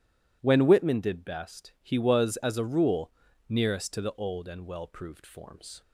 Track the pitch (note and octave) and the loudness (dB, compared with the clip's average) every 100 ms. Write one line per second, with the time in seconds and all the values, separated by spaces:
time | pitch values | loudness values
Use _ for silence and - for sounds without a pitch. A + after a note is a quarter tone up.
0 | _ _ _ _ B2 C3+ C3+ G3 E3 A#2+ | _ _ _ _ 4 6 8 6 6 0
1 | G#2 F2 E2+ E2 E2 - - _ - B2+ | -2 -4 -8 -10 -12 -18 -20 _ -6 0
2 | A#2+ A#2+ A2+ A2 B2+ A2+ A2+ D3+ D3+ F2 | 4 4 2 0 -4 -4 -2 0 2 0
3 | D#2+ _ _ _ _ A#2 A2+ F#2+ - - | -4 _ _ _ _ 0 0 -2 -6 -6
4 | G2+ - G2+ F2+ F2+ F2+ F2+ F2 E2+ - | -8 -6 -8 -6 -10 -12 -10 -10 -10 -12
5 | F2 - - - D#2+ - - - _ | -14 -14 -20 -20 -20 -18 -18 -20 _